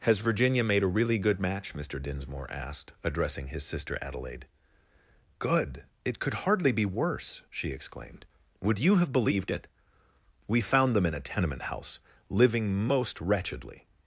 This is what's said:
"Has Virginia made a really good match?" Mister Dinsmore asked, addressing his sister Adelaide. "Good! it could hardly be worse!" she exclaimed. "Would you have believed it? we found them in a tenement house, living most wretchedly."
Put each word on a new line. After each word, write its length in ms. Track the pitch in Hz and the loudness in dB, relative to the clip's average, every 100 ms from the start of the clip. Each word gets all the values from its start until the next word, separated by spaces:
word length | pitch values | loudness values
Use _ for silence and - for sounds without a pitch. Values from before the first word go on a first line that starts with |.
"Has 160 | - 107 | 4 4
Virginia 460 | 113 107 127 127 | 2 2 2 2
made 180 | 113 101 | 4 4
a 160 | 95 95 | 4 2
really 220 | 117 117 | 2 2
good 200 | 104 98 | 2 2
match?" 360 | 92 98 - | 0 -2 -6
Mister 240 | 73 71 69 | -8 -6 -6
Dinsmore 520 | 67 69 64 69 65 | -6 -6 -6 -8 -8
asked, 400 | 69 67 73 - - | -8 -8 -10 -12 -6
addressing 460 | - 76 78 - 67 | -4 -2 0 -2 -4
his 140 | 76 | -6
sister 360 | - 71 - - | -4 -4 -4 -6
Adelaide. 460 | 69 65 64 62 - _ _ _ _ _ _ _ _ _ | -6 -8 -8 -10 -16 _ _ _ _ _ _ _ _ _
"Good! 460 | 123 165 85 - - _ - | 2 2 0 -8 -14 _ -6
it 140 | 117 | -2
could 280 | 139 107 185 | -4 -2 0
hardly 240 | 202 151 | 4 4
be 140 | 110 101 | 2 0
worse!" 560 | 98 170 - - - _ | 0 -2 -4 -6 -8 _
she 220 | - 82 | -6 -6
exclaimed. 520 | 65 - 62 57 - - _ _ _ | -6 -8 -8 -14 -18 -20 _ _ _
"Would 160 | 98 101 | 0 2
you 200 | 151 196 | 4 4
have 140 | 165 | 4
believed 380 | 127 104 101 90 | 2 2 0 -2
it? 180 | 87 - _ _ _ _ _ _ _ - | -6 -8 _ _ _ _ _ _ _ 0
we 160 | 117 | 0
found 340 | 107 135 131 110 | 4 4 4 4
them 120 | 87 | 2
in 80 | 76 | 0
a 40 | |
tenement 440 | - - 82 65 | -4 0 0 -2
house, 340 | - 57 - - _ _ _ | -6 -6 -6 -8 _ _ _
living 460 | 98 120 113 107 98 | 4 4 4 0 0
most 440 | 113 139 120 - | 0 0 -2 -4
wretchedly." 680 | 87 98 - - - - _ _ | 0 0 0 -8 -12 -18 _ _